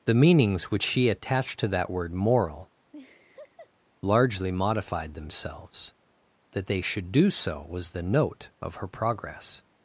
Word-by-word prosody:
The 115 - +4
meanings 125 - +6
which 105 -2 0
she 125 +1 +4
attached 130 +5 -2
to 110 - +1
that 90 -3 -1
word 90 -2 -5
'moral' 95 -3 +1 1.3
largely 100 -2 +3
modified 95 -5 -2
themselves, 75 0 -4 0.6
that 100 -1 -6
they 100 -2 -1
should 90 0 -3
do 180 +8 +6
so 75 - -2
was 90 0 -6
the 90 - -7
note 90 - 0
of - - -9
her - - -9
progress. - - -4
95 Hz, 140 wpm, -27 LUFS, 90-115 Hz, 1.3 s, meanings